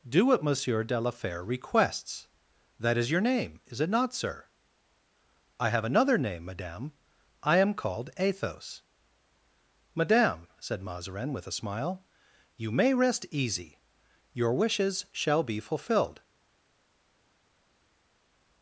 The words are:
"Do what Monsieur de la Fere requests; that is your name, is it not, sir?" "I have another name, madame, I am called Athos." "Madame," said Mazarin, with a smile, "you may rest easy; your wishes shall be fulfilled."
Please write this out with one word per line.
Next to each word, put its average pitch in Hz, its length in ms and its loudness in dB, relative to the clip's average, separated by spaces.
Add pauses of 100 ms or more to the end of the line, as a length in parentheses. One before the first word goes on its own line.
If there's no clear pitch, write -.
"Do 147 180 6
what 262 180 4
Monsieur 131 400 0
de 117 160 0
la 117 120 0
Fere 87 320 -6
requests; - 840 0 (520)
that 117 180 2
is 120 140 0
your 175 100 2
name, 208 460 -2
is 110 120 -10
it 160 100 0
not, 240 260 0
sir?" 80 340 -6 (1080)
"I 120 100 2
have 110 160 2
another 226 320 4
name, 98 260 -2
madame, 92 500 -8 (500)
I 156 140 4
am 196 180 4
called 110 420 -4
Athos." 190 640 -4 (1120)
"Madame," 160 540 2 (100)
said 98 240 -6
Mazarin, 95 520 -6
with 92 140 -6
a - 120 -8
smile, 123 480 -6 (480)
"you 113 160 -6
may 214 240 4
rest 247 380 2
easy; 110 480 -4 (520)
your 117 220 2
wishes 196 560 0
shall 156 320 2
be 110 180 -2
fulfilled." 143 600 -2 (2500)